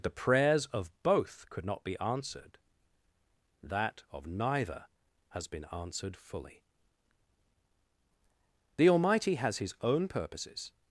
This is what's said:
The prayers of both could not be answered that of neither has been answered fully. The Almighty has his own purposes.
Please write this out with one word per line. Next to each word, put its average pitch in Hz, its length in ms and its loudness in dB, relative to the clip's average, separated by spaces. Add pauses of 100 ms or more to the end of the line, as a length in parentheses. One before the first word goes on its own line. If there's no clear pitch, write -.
The - 80 -2
prayers 139 580 4
of 98 240 -6 (120)
both 170 460 2
could - 160 -8
not 98 180 -4
be 92 160 -6
answered 123 580 -4 (1040)
that - 500 -2
of 71 140 -10
neither 107 600 -2 (440)
has 82 180 -8
been 78 240 -8
answered 87 460 -8
fully. - 460 -12 (2250)
The 160 120 8
Almighty 185 460 4
has 117 240 -2
his 98 220 -4
own 147 260 2
purposes. - 640 -8 (180)